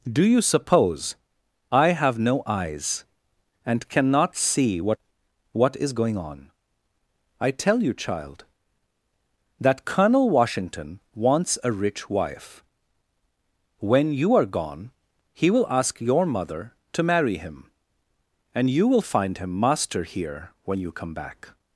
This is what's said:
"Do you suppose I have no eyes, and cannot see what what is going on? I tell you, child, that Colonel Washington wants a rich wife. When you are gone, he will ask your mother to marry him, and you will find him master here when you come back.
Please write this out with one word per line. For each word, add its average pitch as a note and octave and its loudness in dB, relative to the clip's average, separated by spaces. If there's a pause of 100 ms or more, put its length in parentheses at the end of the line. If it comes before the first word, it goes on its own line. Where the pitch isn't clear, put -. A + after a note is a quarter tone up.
"Do B2 2
you A3+ 4
suppose A#2 2 (560)
I D3 4
have D3 0
no B2 0
eyes, E2+ -4 (580)
and A#2+ -4
cannot C#3+ 0
see G#2 0
what G#2 -2 (540)
what A#2+ 2
is C#3+ -4
going A#2 -2
on? C#2+ -10 (920)
I C3 0
tell A3 0
you, C3+ 0
child, D2 -10 (1160)
that C3 2
Colonel A#3+ 2
Washington F#2+ -2 (160)
wants C3+ 0
a B2 0
rich G2+ -4
wife. E2+ -6 (1160)
When C#3 2
you F3 2
are D#3 4
gone, F2 -8 (420)
he D#3+ 2
will A#3 2
ask C3 -2
your C3+ 2
mother F2+ -6 (180)
to E3+ -2
marry E3 0
him, D#2 -14 (840)
and B2+ 0
you D#3 2
will B3 2
find F#2+ -2
him F#2 -6
master A#2+ 0
here D#2+ -8 (120)
when G2 -4
you F2 -6
come E2 -10
back. - -14 (180)